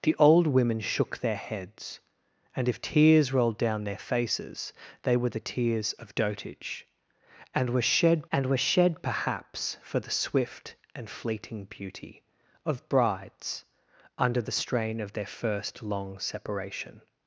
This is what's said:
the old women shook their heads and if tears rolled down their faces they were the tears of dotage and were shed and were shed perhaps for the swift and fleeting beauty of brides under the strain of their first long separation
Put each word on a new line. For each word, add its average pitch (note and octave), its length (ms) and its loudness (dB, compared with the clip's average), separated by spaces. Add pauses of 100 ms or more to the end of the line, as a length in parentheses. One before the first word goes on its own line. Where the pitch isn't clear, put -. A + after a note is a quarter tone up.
the D3+ 120 2
old D#3+ 320 8
women B2 320 2
shook - 400 -2
their A2 160 -2
heads - 640 -10 (560)
and B2 120 0
if A#2+ 140 -2
tears D3+ 500 6
rolled A#2+ 260 2
down A2 260 0
their G2+ 140 -4
faces - 760 -4 (300)
they B2 120 4
were B2 140 2
the A#2+ 100 -4
tears A2+ 540 -2
of - 220 -14
dotage - 720 -4 (680)
and B2+ 160 0
were B2 120 2
shed E3 500 2
and C3+ 160 0
were C3 120 2
shed F3 460 2
perhaps - 800 -4
for - 160 -4
the - 120 -6
swift - 640 -4 (200)
and A#2 140 -10
fleeting A2 560 -6
beauty - 580 -12 (420)
of C#3+ 240 -4
brides G#2 760 0 (520)
under B2 240 2
the A2 100 -6
strain A2+ 500 -2
of G#2 120 -6
their G#2 140 -4
first - 560 -4
long G2 360 -4
separation - 840 -8 (260)